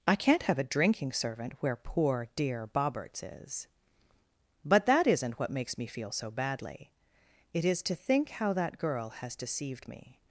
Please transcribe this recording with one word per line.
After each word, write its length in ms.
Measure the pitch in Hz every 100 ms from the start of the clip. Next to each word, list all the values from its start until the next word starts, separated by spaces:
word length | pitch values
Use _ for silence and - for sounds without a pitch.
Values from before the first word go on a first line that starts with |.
| -
"I 80 |
can't 280 | 208 262 330
have 160 | - 135
a 40 |
drinking 500 | 135 143 175 220 135
servant 400 | - 117 113 120 -
where 160 | 143
poor, 520 | 120 - - 147 127 117
dear 320 | - 143 120 110
Bobberts 560 | 143 143 117 - -
is. 440 | - - - - - _ _ _ _ _ _ _ _ _
But 200 | 147 202
that 220 | 226 285 339
isn't 320 | 160 123 113
what 120 | 131
makes 260 | 135 123 -
me 100 | 117
feel 240 | - 104
so 180 | - 110
badly. 600 | 110 135 135 95 - - _ _ _ _ _ _
It 120 | 170
is 160 | 175 180
to 120 | -
think 340 | 175 - 269 294
how 240 | - 208
that 240 | 185 175 -
girl 320 | 160 127 110
has 260 | - 123
deceived 520 | - 123 - 143 123 -
me. 320 | 120 - - _